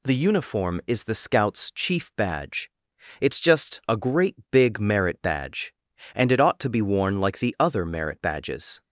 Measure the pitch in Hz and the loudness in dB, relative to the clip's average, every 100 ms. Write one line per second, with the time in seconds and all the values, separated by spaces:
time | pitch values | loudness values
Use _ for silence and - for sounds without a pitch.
0 | 135 131 175 208 - 107 92 87 - 117 | 0 0 2 0 0 -2 -2 -4 -2 -4
1 | - 110 - 117 104 - - - - 175 | -2 -4 2 2 2 0 -6 -4 -2 -2
2 | - - 98 78 71 - - _ _ _ | -4 -4 -2 -4 -6 -10 -10 _ _ _
3 | - - 139 - 165 156 - - - 110 | -20 -2 -2 2 2 2 2 -6 -4 -2
4 | 127 151 185 - _ 131 123 107 104 104 | 0 0 0 -2 _ 4 4 2 0 2
5 | 92 82 90 76 69 - - _ _ _ | 2 -2 -4 -4 -6 -10 -12 _ _ _
6 | - - 123 127 151 - 131 113 98 98 | -12 -2 2 4 2 2 -2 0 2 2
7 | 95 98 98 - 123 - 165 107 82 82 | 2 2 0 0 -4 0 0 0 -4 -4
8 | 78 - 87 76 71 67 - - _ | -4 -4 -4 -4 -8 -6 -4 -6 _